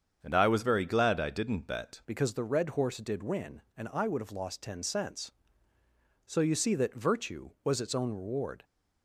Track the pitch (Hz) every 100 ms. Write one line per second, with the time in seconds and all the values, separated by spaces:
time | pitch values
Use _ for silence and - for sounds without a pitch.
0 | _ _ 78 87 104 113 120 107 87 113
1 | 117 87 76 71 117 95 - 60 58 -
2 | - 113 135 117 110 143 170 143 131 -
3 | 113 101 104 185 - 71 _ - 113 151
4 | 220 143 107 101 92 - - 90 87 104
5 | 87 73 - _ _ _ _ _ _ _
6 | _ _ - 165 160 151 233 175 120 120
7 | 147 240 - 80 67 _ 143 127 113 131
8 | 123 101 95 135 101 62 - _ _ _